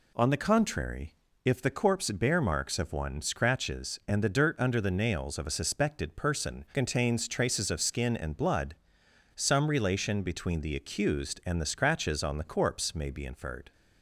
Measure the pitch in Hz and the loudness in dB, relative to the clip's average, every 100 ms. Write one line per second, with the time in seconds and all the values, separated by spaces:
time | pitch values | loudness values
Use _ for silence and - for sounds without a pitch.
0 | _ - 123 143 - 220 220 - 62 62 | _ 2 4 4 4 4 4 0 -2 -4
1 | 71 _ _ _ 131 127 135 - 202 190 | -10 _ _ _ 0 2 0 2 2 2
2 | - 98 120 175 117 73 71 - 85 73 | -2 0 2 4 2 0 0 -4 -2 -2
3 | 69 69 - - 120 127 - 65 65 - | -4 -4 -4 0 0 0 -4 -6 -8 -10
4 | - 104 104 98 156 - 131 117 98 92 | -2 2 2 4 2 2 0 2 0 2
5 | 117 85 69 71 76 - 82 - 147 - | 0 0 -4 -6 -4 -2 -4 0 -2 -2
6 | 78 - 143 143 - 90 - - 123 127 | -8 -2 -2 -2 -6 -8 -6 -2 0 0
7 | 120 117 - - 123 - 98 85 - - | 2 0 -2 -2 0 0 0 0 0 0
8 | 120 117 78 73 170 113 71 - _ _ | 0 0 -2 -2 0 0 -2 -8 _ _
9 | _ _ _ - - 143 151 147 98 95 | _ _ _ -4 2 4 4 4 4 2
10 | - 104 90 85 92 82 76 71 - - | 0 0 -2 -2 -2 0 0 -4 -4 0
11 | 202 76 67 - - 85 80 - 139 160 | 0 0 -2 -6 -2 0 -2 2 0 2
12 | - 76 76 73 78 - 135 - - 82 | -2 -2 -2 -4 -4 0 0 0 -6 -4
13 | 71 69 67 - 69 62 - _ _ _ | -6 -6 -10 -8 -10 -10 -14 _ _ _